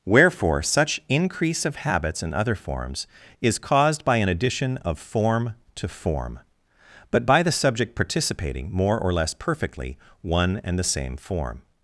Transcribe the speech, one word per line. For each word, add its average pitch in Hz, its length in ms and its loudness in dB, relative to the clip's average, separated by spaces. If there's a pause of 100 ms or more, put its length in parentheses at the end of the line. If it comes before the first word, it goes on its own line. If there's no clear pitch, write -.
Wherefore 95 580 4
such - 460 0
increase 165 560 0
of 147 120 -4
habits 82 460 -2
and 82 100 -4
other 107 220 0
forms, 65 520 -8 (320)
is 117 200 2
caused 151 440 2
by 123 140 2
an 101 120 2
addition 127 480 -2
of 82 200 -4
form 113 580 0 (200)
to - 120 -6
form; 62 520 -6 (720)
but 120 160 2
by 143 160 6
the 170 100 2
subject 123 420 0
participating 71 800 -4
more 98 260 2
or 92 140 0
less 82 220 0
perfectly, 76 640 -6 (240)
one 87 420 2
and 90 140 -2
the 90 60 -2
same 67 320 -4
form. 67 460 -6 (220)